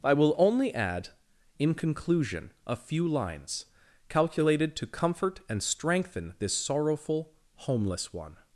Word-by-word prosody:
I 140 - +6
will 150 +1 +6
only 225 +8 +5
add 90 -6 -2 0.5
in 155 +3 +3
conclusion, 165 -1 -1 0.2
a - - -2
few 165 +2 -2
lines, 90 - -3 0.4
calculated 155 0 +3
to - - -4
comfort 175 +3 -1
and 105 -3 -3
strengthen 155 - 0
this 100 -1 +1
sorrowful, 155 - -1 0.2
homeless 105 -9 -2
one. - - -12
155 Hz, 125 wpm, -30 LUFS, 110-165 Hz, 0.5 s, I